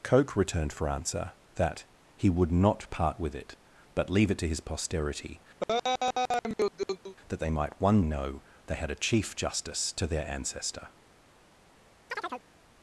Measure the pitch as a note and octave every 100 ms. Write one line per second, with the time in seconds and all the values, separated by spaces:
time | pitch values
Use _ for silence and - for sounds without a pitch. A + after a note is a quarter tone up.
0 | - B2+ C#3 - F#2 E2+ D2+ - D2+ C#2
1 | - F2 E2+ - _ - E2 - - _
2 | _ - G2+ E2+ E2+ F2 G2+ - - -
3 | D#2+ C#2+ D#2+ C#2 - - _ - - -
4 | - F#2 G2+ F#2+ E2 D#2+ - D#2 - E2
5 | D2 C#2+ - D#2 - - - A#3 B3+ B3+
6 | B3+ B3+ B3+ B3 A#3 G3+ G3+ - G3 F#3+
7 | G3 - - E2+ D#2+ D#2 D2 - F#2+ G#2
8 | D#2+ D2 C#2 C#2 - - - D#2+ D2+ C#2+
9 | - A2+ - - - - - - - -
10 | E2+ D#2 C#2 C#2 B1+ - - - - _
11 | _ _ _ _ _ _ _ _ _ _
12 | _ - F4 B3 _ _ _ _